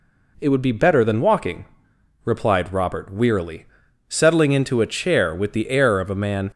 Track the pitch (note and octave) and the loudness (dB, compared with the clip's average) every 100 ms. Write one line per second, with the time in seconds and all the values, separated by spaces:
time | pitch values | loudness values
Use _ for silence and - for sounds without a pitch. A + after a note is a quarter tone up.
0 | _ _ _ - D3+ C3+ C3 A2 E3+ D3+ | _ _ _ -6 -2 0 0 2 2 4
1 | A2 A2 F3+ G#3 F2+ E2+ - _ _ _ | 2 2 2 0 -2 -10 -16 _ _ _
2 | _ _ - A2 A2+ F#2 F2 F#2+ F2+ E2+ | _ _ -4 -2 2 0 0 -4 -4 -6
3 | E2 F#2+ A#2+ G#2 E2+ D#2 - _ _ _ | -10 -2 0 0 -4 -12 -18 _ _ _
4 | _ - D#3 E3 D3+ C#3 C3 A#2+ G#2 - | _ 2 4 4 2 2 0 0 0 -2
5 | F#3 D3 F2 E2+ G2+ A2 A2 C3 C3 F#2+ | 0 0 0 -2 -4 -4 -2 0 2 2
6 | F#2 G2 G#2 G2 G2 | -2 -4 -2 -2 -4